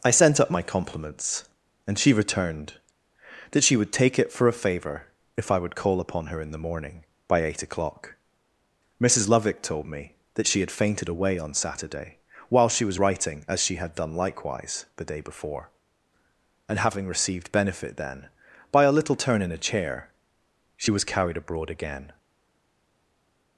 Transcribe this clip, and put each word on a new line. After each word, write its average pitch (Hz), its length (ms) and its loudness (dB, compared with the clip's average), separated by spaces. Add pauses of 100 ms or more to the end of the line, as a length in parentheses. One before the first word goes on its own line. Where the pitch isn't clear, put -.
I 123 60 6
sent 147 300 8
up - 100 6
my 87 140 0
compliments; - 840 -6 (380)
and 101 140 -2
she 143 120 6
returned, 87 680 0 (720)
that 147 120 2
she 131 140 6
would 104 160 0
take 127 240 4
it - 140 2
for - 160 2
a 113 60 4
favour 85 600 -4 (240)
if - 140 -4
I 95 80 4
would 87 160 -6
call 95 260 0
upon 82 260 -6
her 80 140 -6
in 78 80 -8
the 78 140 -10
morning 82 420 -8 (220)
by 87 160 4
eight 80 180 -4
o'clock. - 540 -8 (840)
Missus 120 300 4
Lovick 110 320 4
told 78 240 -6
me 73 300 -12 (180)
that 110 140 0
she 101 140 2
had 90 100 -2
fainted 104 360 -2
away 90 300 -2
on 76 160 -8
Saturday, 73 640 -8 (320)
while 120 180 6
she 113 160 0
was 98 140 -2
writing, 90 520 0
as 90 160 -2
she 92 140 -2
had 82 180 -8
done 80 220 -6
likewise - 680 -6 (120)
the - 80 -10
day 76 160 -8
before; - 500 -10 (960)
and 104 120 -2
having 101 280 0
received 90 460 -4
benefit 95 420 0
then 69 320 -10 (460)
by 143 100 8
a 139 80 6
little 147 240 2
turn 113 260 0
in 87 120 -4
a 80 40 -8
chair, 78 540 -4 (640)
she - 160 -2
was 101 140 0
carried 87 340 -2
abroad 80 320 -6
again. 73 440 -10 (1400)